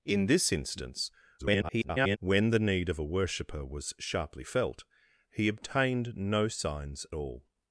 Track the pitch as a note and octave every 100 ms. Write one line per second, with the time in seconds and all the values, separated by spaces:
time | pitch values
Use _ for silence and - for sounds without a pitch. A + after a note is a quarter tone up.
0 | - G2+ G2 E3+ - D#2 C2 - B1+ -
1 | - _ _ _ - G2+ - A#2 A2 F2
2 | C3 G2+ F#2 G2 A2 A2+ G#2+ F#2 F2 D#2+
3 | D2+ F#2 F#2 - D2 D#2 C2+ C#2+ - -
4 | - F#2+ D#2 C2+ C2 B2+ F#2+ - - _
5 | _ _ _ - G#2+ G#2 - C#3 C3 B2
6 | A#2+ G#2+ G2 G#2+ G#2+ - D#2+ D2 C#2+ C#2+
7 | - D#2+ C#2+ A#1+ _ _ _